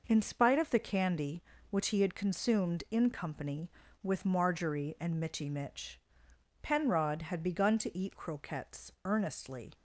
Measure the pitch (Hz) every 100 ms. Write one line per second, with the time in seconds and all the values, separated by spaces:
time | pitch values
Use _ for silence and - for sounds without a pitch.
0 | - 220 - - 240 277 330 233 - 190
1 | 185 165 143 165 - - - 196 - 202
2 | 196 - 202 180 - 214 180 170 - 226
3 | 247 - 160 147 143 143 170 - - -
4 | 190 190 196 180 180 175 165 147 143 -
5 | 170 160 160 - 143 143 143 - - -
6 | _ _ - - _ _ - 302 294 170
7 | 151 156 160 175 165 170 196 220 - -
8 | 190 - - 147 - 143 - - - _
9 | 190 214 185 - - 131 117 -